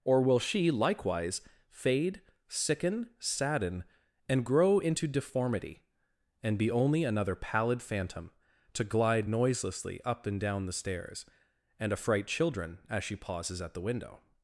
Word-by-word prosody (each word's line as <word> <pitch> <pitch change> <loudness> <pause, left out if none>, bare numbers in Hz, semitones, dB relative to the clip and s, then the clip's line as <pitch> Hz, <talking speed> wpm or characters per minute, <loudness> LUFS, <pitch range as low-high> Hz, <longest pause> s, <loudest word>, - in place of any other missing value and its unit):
Or 130 0 +6
will 130 -1 +6
she, 170 - +3
likewise, 90 - 0 0.3
fade, 165 +10 0 0.3
sicken, 180 +10 0
sadden, 95 - -1 0.4
and 130 -2 +2
grow 175 +10 +6
into 165 -2 +1
deformity, 130 -4 -2 0.6
and 110 -2 0
be 110 +2 +2
only 140 +7 +4
another 105 - 0
pallid 115 +6 0
phantom, 100 -6 -5 0.4
to - - 0
glide 110 0 +2
noiselessly 120 -4 0
up 120 -2 -3
and 100 -1 -2
down 100 -2 -1
the 90 - -6
stairs, 90 -1 -5 0.5
and 110 -1 -2
affright 100 0 +1
children 95 - -1
as 100 -3 -2
she 105 - -4
pauses 90 -2 -6
at 85 - -9
the 90 - -8
window? 120 +2 -5
115 Hz, 140 wpm, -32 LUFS, 100-135 Hz, 0.6 s, Or